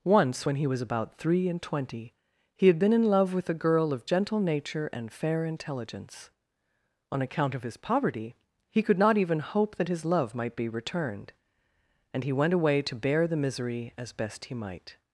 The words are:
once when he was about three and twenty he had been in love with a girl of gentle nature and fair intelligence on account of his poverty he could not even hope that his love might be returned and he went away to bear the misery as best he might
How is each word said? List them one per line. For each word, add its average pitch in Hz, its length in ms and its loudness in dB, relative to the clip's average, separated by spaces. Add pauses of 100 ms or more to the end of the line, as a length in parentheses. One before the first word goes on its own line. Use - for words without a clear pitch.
once 175 440 4
when 143 100 0
he 143 120 0
was 131 140 0
about 113 360 -4
three 180 320 0
and 170 120 -4
twenty 123 520 -6 (420)
he 190 120 6
had 170 120 8
been 202 140 4
in 226 100 6
love 196 300 4
with 185 160 -4
a 165 140 -4
girl 160 300 2
of 123 140 -6
gentle 202 340 0
nature 151 540 -2
and 117 180 -8
fair 160 320 -2
intelligence 143 880 -8 (840)
on 139 100 -2
account 139 320 -2
of 123 80 -8
his 117 140 -8
poverty 180 580 -2 (340)
he 220 140 2
could 202 160 2
not 214 180 6
even 170 220 2
hope 208 380 -2
that - 100 0
his 165 180 -4
love 156 300 0
might 120 220 -4
be 117 120 -2
returned 113 600 -6 (840)
and 131 120 -4
he 139 80 -2
went 147 200 2
away 147 300 2
to 135 140 -8
bear 147 320 2
the 165 80 -2
misery 120 600 -4
as 127 140 -10
best - 360 -8
he 127 80 -10
might 101 420 -10 (160)